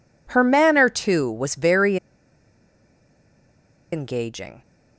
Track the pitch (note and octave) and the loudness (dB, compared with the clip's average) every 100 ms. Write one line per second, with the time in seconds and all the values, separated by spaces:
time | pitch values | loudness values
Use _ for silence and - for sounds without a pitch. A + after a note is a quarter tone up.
0 | _ _ - B3 B3 C#4 D#4+ D4 B3+ - | _ _ -4 0 2 4 4 4 0 0
1 | - F3 B2+ A2 C#3 - E3 F#3 G3+ F#3 | -2 0 -2 -4 -8 -2 0 2 2 -2
2 | _ _ _ _ _ _ _ _ _ _ | _ _ _ _ _ _ _ _ _ _
3 | _ _ _ _ _ _ _ _ _ D#3+ | _ _ _ _ _ _ _ _ _ -10
4 | C3+ B2 A#2 - F#2 E2 _ _ _ | -6 -6 -8 -10 -18 -20 _ _ _